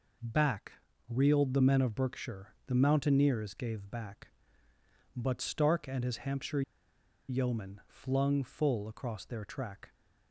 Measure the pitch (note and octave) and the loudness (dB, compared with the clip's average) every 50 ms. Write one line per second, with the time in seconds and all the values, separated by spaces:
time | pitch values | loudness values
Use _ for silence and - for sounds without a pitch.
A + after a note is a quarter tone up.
0 | _ _ _ _ A#2 A#2 A2 D#3 D3+ D3 A2+ - _ - - _ _ _ _ _ | _ _ _ _ -12 0 2 4 4 4 2 -2 _ -16 -20 _ _ _ _ _
1 | _ - A#2 B2 C#3 C#3+ D3 C#3+ C#3+ C3+ B2+ C#3 B2+ C3 C3+ C3 C3 A#2+ G#2 - | _ -4 0 2 4 4 6 4 4 2 4 4 4 6 6 4 2 2 0 0
2 | C3 B2+ - - - B2 G#2 F#2+ G2 - _ _ _ - B2 B2 C3+ C#3+ D3+ D3+ | -2 -2 -2 -8 -10 -10 -10 -10 -12 -16 _ _ _ 0 2 4 4 4 4 2
3 | - D3+ C#3 C3+ C#3+ C#3+ B2+ A2 G#2+ G2+ - - B2+ A#2 A2+ G#2+ G2+ G2 - A#2 | 2 2 4 4 4 4 2 0 -4 -6 -8 -6 -6 -6 -6 -6 -8 -8 -8 -8
4 | A2 G2+ G#2+ _ - _ _ _ _ _ _ _ _ _ _ _ _ _ _ _ | -8 -10 -12 _ -20 _ _ _ _ _ _ _ _ _ _ _ _ _ _ _
5 | _ _ _ A#2+ A2+ C3 B2 - - - - - D3+ D3+ E3+ E3 - - C3+ B2+ | _ _ _ -4 -2 -2 -2 -2 -4 -8 0 2 2 2 2 0 -2 -6 -4 -4
6 | A#2+ B2 A#2+ - - C#3 C#3 C3+ - - - C#3+ C#3 _ _ _ _ _ _ _ | -2 -4 -4 -6 -6 -4 -4 -4 -4 -2 -2 -2 -2 _ _ _ _ _ _ _
7 | _ _ _ _ _ - B2+ B2+ B2+ B2 A#2+ A2 G2 F#2+ G2 G2+ - _ - - | _ _ _ _ _ -4 -2 0 0 0 0 -2 -4 -8 -12 -16 -18 _ -20 -12
8 | - C3 C3 C3+ C#3 C#3 C#3+ C#3+ B2+ - - - D#3 D3 B2+ G#2+ G#2 A2 A2 - | -4 0 0 2 2 2 2 0 0 -4 -4 -2 0 0 0 0 -4 -8 -8 -6
9 | - B2 A2 G#2 - - B2 A2 G#2 - - - B2 G#2 F#2+ - - - _ _ | -6 -6 -6 -6 -8 -8 -8 -8 -8 -8 -8 -8 -8 -8 -10 -14 -18 -20 _ _
10 | _ _ _ _ _ _ | _ _ _ _ _ _